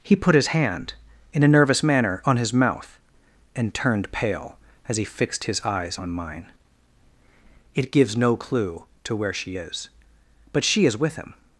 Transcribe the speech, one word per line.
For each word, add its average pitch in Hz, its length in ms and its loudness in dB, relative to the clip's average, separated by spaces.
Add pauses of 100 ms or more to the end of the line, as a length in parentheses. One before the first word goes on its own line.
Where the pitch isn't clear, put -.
He 202 120 6
put 180 200 2
his 135 120 6
hand, 113 480 -2 (380)
in 147 100 4
a 147 40 8
nervous 147 360 6
manner, 123 420 0
on 131 120 2
his 117 160 -2
mouth, 123 440 0 (580)
and 113 180 -2
turned 104 380 -2
pale, - 460 -6 (320)
as 113 80 -2
he 107 80 -2
fixed - 380 -4
his - 180 -4
eyes 92 360 -4
on 87 160 -8
mine. 85 360 -8 (1300)
'It 131 160 -2
gives 120 260 4
no 120 200 2
clue 98 480 -6 (200)
to 117 120 -4
where 104 180 -4
she 92 240 -10
is; - 340 -10 (600)
but 143 120 -2
she 208 220 2
is 107 120 2
with 151 180 -2
him. - 180 -14 (260)